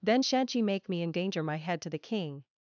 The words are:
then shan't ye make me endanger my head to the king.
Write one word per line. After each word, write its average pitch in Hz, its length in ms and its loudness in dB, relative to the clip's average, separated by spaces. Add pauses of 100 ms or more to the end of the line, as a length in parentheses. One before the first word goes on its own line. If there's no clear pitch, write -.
then 226 220 4
shan't 262 320 2
ye 240 80 2
make 196 260 0
me 175 140 0
endanger 175 400 -2
my 156 140 -2
head 165 260 -4
to 165 80 -8
the 156 80 -4
king. 151 460 -6 (200)